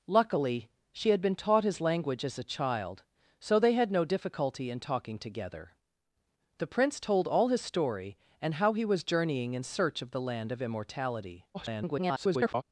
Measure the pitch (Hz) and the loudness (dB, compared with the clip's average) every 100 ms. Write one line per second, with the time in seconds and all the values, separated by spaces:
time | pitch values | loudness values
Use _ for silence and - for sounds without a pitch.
0 | - 208 226 165 135 120 107 _ _ - | 4 2 4 0 2 -2 -6 _ _ -2
1 | 220 208 190 190 208 214 208 170 165 170 | 2 4 2 0 4 4 4 0 0 0
2 | 143 127 139 - 123 - 135 117 92 98 | 0 -2 -4 -6 -10 -4 -2 -2 -4 -10
3 | _ _ _ _ - 214 233 240 233 190 | _ _ _ _ 2 4 6 4 2 2
4 | 160 185 185 - 135 - 127 123 - 127 | 0 -2 -4 -2 -2 -2 -6 -6 -4 -4
5 | - 110 117 104 92 80 80 _ _ _ | -4 -10 -8 -8 -8 -10 -16 _ _ _
6 | _ _ _ _ _ _ 156 - 277 - | _ _ _ _ _ _ -4 2 0 0
7 | - 196 170 160 247 247 - 185 139 101 | 2 2 4 2 4 2 0 0 0 -2
8 | 95 - _ _ 156 151 208 220 220 190 | -8 -14 _ _ -4 2 2 2 0 0
9 | - 170 165 135 120 127 131 - 165 - | 2 0 2 0 -2 -4 -6 0 0 -2
10 | 123 131 127 117 110 120 123 110 104 - | -6 -6 -4 -4 -4 -4 -4 -4 -6 -4
11 | 131 117 95 87 _ 185 - 110 160 143 | -4 -4 -8 -14 _ -10 -8 -6 -4 -2
12 | 180 170 202 151 233 110 - | 0 0 0 2 0 -2 -4